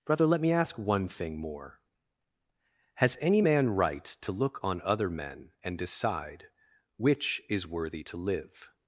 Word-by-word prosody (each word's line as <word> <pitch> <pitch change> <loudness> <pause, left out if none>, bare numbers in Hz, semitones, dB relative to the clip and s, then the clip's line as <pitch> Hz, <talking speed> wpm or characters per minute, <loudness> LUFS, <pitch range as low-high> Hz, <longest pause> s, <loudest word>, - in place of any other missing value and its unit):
"Brother, 155 +1 +4
let 165 +1 +4
me 165 +1 +3
ask 170 -4 +2
one 100 -3 0
thing 80 -3 -7
more: 75 -2 -11 1.1
has 125 0 +5
any 195 +7 +5
man 150 - +5
right 80 -7 0 0.2
to - - -5
look 135 +8 -2
on 95 -2 -2
other 105 -1 0
men 75 -5 -10
and 90 -1 -5
decide 90 - -1 0.5
which 140 +5 +2
is 100 -4 -1
worthy 80 -2 -6
to 85 - -7
live?" 95 +3 -5
100 Hz, 155 wpm, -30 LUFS, -, 1.1 s, has